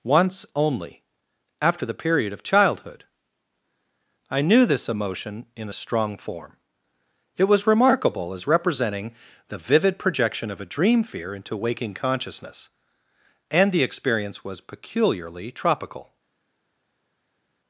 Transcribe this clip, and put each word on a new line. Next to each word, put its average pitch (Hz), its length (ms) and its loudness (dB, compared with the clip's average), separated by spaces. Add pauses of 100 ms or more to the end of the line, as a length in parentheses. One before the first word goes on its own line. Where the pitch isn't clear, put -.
Once 175 520 2
only, 127 480 -2 (580)
after 156 240 0
the 110 80 -6
period 123 400 0
of 98 80 -14
childhood, 165 600 2 (1300)
I 139 100 0
knew 220 240 6
this 147 240 0
emotion 104 560 -4 (100)
in 107 140 -8
a 101 60 -8
strong 107 420 -2
form. 82 400 -10 (800)
It 185 80 2
was 202 240 4
remarkable 220 640 2
as 92 160 -8
representing 120 680 0 (360)
the 104 80 -8
vivid 160 400 2
projection 117 520 -2
of 98 120 -8
a 92 100 -10
dream 220 320 2
fear 95 320 -8
into 101 220 -8
waking 113 380 -4
consciousness; - 760 -6 (800)
and 185 220 4
the 175 100 2
experience 104 580 -2
was 98 200 -10
peculiarly 101 880 -4
tropical. - 640 -4 (1600)